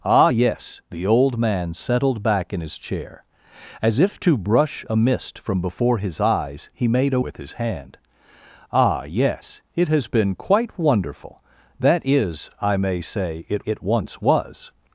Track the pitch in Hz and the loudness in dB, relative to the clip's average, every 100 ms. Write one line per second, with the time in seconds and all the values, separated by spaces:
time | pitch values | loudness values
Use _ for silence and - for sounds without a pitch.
0 | 98 120 165 117 120 - - - _ 85 | 4 4 6 4 0 0 -12 -18 _ -4
1 | 92 117 135 117 117 95 87 82 - 123 | 2 4 4 2 0 0 -2 -6 -2 0
2 | 135 117 110 101 - 92 80 - - 90 | 0 0 0 -2 -2 -6 -6 -10 -8 -6
3 | 73 - _ _ _ - - - 113 110 | -6 -16 _ _ _ -20 -20 -2 0 2
4 | 196 - 180 135 95 117 151 - - 110 | 0 2 2 2 2 2 2 -4 -2 2
5 | 117 120 - - - 95 87 - 120 113 | 2 2 -4 -12 -4 -2 -2 -2 0 0
6 | 98 82 107 98 71 71 - _ 120 123 | -2 0 0 0 -4 -10 -16 _ 0 2
7 | 135 127 - - - - 117 85 65 - | 2 0 -4 -8 -14 -6 -4 -4 -10 -20
8 | _ _ _ _ - - _ 123 120 71 | _ _ _ _ -20 -20 _ 2 2 2
9 | 73 92 135 80 - - _ - 165 151 | -4 0 0 -2 -12 -18 _ -4 0 0
10 | 127 117 101 92 - 208 240 - 156 113 | 2 0 0 -2 0 0 0 0 2 2
11 | 78 - - - _ _ _ _ 131 170 | 0 -8 -18 -20 _ _ _ _ 2 2
12 | 135 139 95 80 - _ 101 98 98 90 | 2 2 0 -4 -12 _ 0 0 0 -2
13 | 82 104 90 80 - 104 - 107 92 113 | -4 -4 -4 -6 -6 -6 -4 -4 -2 -2
14 | - - 110 151 - - - _ _ | -2 -2 0 0 -2 -14 -18 _ _